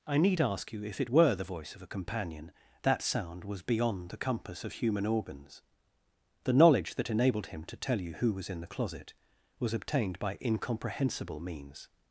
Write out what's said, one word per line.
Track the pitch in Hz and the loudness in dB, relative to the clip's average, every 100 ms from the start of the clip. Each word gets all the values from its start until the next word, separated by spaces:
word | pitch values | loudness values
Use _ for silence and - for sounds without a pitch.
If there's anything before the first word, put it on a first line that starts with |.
| - | 2
I | 143 | 4
need | 190 180 | 4 4
ask | 123 98 - | 2 0 -4
you | 107 | -6
if | 104 - | -6 -4
it | 113 | 2
were | 135 156 | 6 6
the | 95 | 4
voice | 90 87 80 | -2 -6 -8
of | 92 | -14
a | 92 | -8
companion. | 101 90 113 90 78 82 _ _ _ | -6 -4 -4 -4 -6 -12 _ _ _
That | 135 127 | 0 0
sound | - 120 85 87 | 0 -2 -4 -8
was | 95 101 | -6 -6
beyond | - 113 120 95 90 | 0 2 2 0 -6
the | - | -6
compass | - 120 - 95 | -4 -4 -6 -8
of | 107 | -10
human | - 117 101 104 | -2 0 2 2
organs. | 113 - 69 73 - _ _ _ _ _ _ _ _ | 0 -2 -12 -16 -20 _ _ _ _ _ _ _ _
The | - | 2
knowledge | 127 165 117 85 | 8 10 8 2
that | - - | -6 -2
enabled | 110 127 107 95 | 2 2 2 -4
him | 80 | -10
to | 78 - | -10 -8
tell | - 117 | -2 -2
you | 87 | -2
who | 87 117 | 0 0
was | 98 - | 0 -4
in | 87 | -6
the | 87 | -6
closet | - 107 80 - - _ _ _ _ | -4 -4 -4 -12 -20 _ _ _ _
was | 117 | -2
obtained | 107 - 147 101 90 | -2 0 0 0 -2
by | 104 92 | -4 -2
incomprehensible | 117 110 - 113 113 - 135 - 90 76 | 0 0 0 -4 -4 0 -2 -2 -6 -6
means. | 87 78 71 - - _ _ | -6 -6 -10 -16 -20 _ _